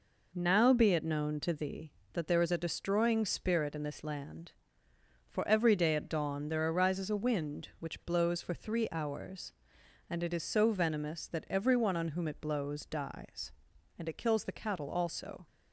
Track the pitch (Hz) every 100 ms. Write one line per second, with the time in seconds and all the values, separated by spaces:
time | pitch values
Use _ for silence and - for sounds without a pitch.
0 | _ _ _ 175 175 196 247 247 220 170
1 | 160 156 151 151 175 156 147 131 156 _
2 | _ 175 160 170 170 170 175 - - 202
3 | 233 220 214 - - 175 147 151 147 -
4 | 151 147 147 160 170 _ _ _ _ _
5 | _ _ _ - - 214 226 196 165 151
6 | - 156 147 143 147 156 160 165 185 190
7 | 190 208 233 214 151 156 - - 165 -
8 | - 175 170 175 - 175 - 233 226 160
9 | 151 139 135 190 - _ _ _ - _
10 | _ 170 170 165 - 214 226 196 165 151
11 | 151 160 - 160 - 190 220 247 220 175
12 | 165 151 160 147 151 147 143 147 - 151
13 | 139 - - - - - _ - _ -
14 | 165 - 233 220 - - 220 196 143 180
15 | 175 - - - 170 _ _